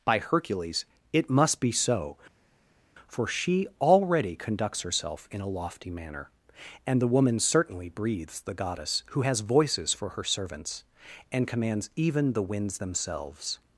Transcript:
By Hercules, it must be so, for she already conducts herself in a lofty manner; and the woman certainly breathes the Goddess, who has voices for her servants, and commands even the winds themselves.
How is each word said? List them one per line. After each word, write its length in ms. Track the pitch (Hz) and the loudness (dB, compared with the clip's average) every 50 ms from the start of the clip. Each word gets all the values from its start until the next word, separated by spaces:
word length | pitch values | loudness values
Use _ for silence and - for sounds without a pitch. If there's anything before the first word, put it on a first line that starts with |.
| _ | _
By 140 | - 113 | 2 2
Hercules, 680 | 104 - - - 165 - - 104 92 85 85 82 - - _ _ _ _ _ - | 2 2 2 0 0 0 0 -4 -4 -4 -4 -6 -6 -6 _ _ _ _ _ 0
it 160 | 156 160 - | 0 2 4
must 300 | 131 139 156 156 - - | 4 4 4 4 2 0
be 120 | - 120 | 0 0
so, 460 | 113 - - - 120 101 76 73 71 _ - - _ _ _ _ _ _ _ _ _ _ _ _ _ - - | 2 2 2 2 0 0 -2 -6 -10 _ -20 -20 _ _ _ _ _ _ _ _ _ _ _ _ _ -20 -20
for 180 | _ - - 113 | _ -4 -4 -2
she 420 | - - - - 175 180 185 190 - _ _ | -2 -2 -2 0 0 2 0 0 -2 _ _
already 540 | 139 170 185 196 196 175 175 160 - 92 85 | 6 8 8 8 8 4 2 0 0 -2 -6
conducts 460 | - - - 107 98 110 104 - - | -6 -4 -4 -2 0 -2 -2 -2 -6
herself 460 | - 87 82 - - 82 80 - - - | -6 -4 -4 -4 -4 -4 -8 -10 -12 -12
in 100 | - 101 | -10 -8
a 80 | 98 98 | -6 -4
lofty 400 | 95 90 85 85 - - - 92 | -4 -4 -6 -8 -10 -10 -12 -10
manner; 400 | 87 85 82 78 76 71 69 - _ _ _ - _ - - - - - _ | -10 -10 -10 -10 -10 -10 -12 -14 _ _ _ -20 _ -20 -18 -18 -18 -8 _
and 160 | - 131 123 | 2 2 4
the 60 | 123 | 4
woman 320 | 120 120 135 135 123 117 110 | 6 6 6 6 6 4 2
certainly 500 | - - - 160 170 - 95 90 87 87 | 0 4 4 2 2 2 -6 -10 -10 -10
breathes 500 | - - 104 113 110 90 78 76 - - | -8 -4 -2 -2 -2 -2 -4 -8 -12 -10
the 140 | - 95 98 | -8 -8 -6
Goddess, 480 | 90 98 90 87 76 76 - - - - | -4 -4 -4 -4 -6 -6 -4 -4 -4 -6
who 140 | - - 143 | -4 -4 -2
has 200 | 123 135 131 104 | 0 0 0 -2
voices 540 | 107 101 123 147 156 143 - - 82 - - | -2 4 6 6 6 4 0 -4 -2 -4 -4
for 160 | - 104 92 | -4 -4 -8
her 140 | - - 95 | -6 -6 -4
servants, 600 | - - 104 98 85 80 76 78 - - - - _ _ _ - - - - - _ | -4 -4 -4 -4 -8 -8 -10 -10 -10 -12 -12 -14 _ _ _ -20 -20 -20 -20 -12 _
and 160 | - 127 123 - | -2 -2 -2 0
commands 400 | - 117 113 113 110 104 98 - _ | 0 0 0 0 0 -2 -4 -4 _
even 380 | - 160 165 143 147 143 135 117 | 0 0 2 2 2 2 2 2
the 80 | 110 | 0
winds 340 | 98 90 107 104 101 101 95 | 0 0 -2 -2 -2 -4 -4
themselves. 840 | - 98 90 90 - - 92 82 73 73 71 73 - - - - - _ _ _ | -6 -6 -4 -4 -4 -4 -4 -4 -6 -6 -8 -12 -10 -8 -8 -8 -8 _ _ _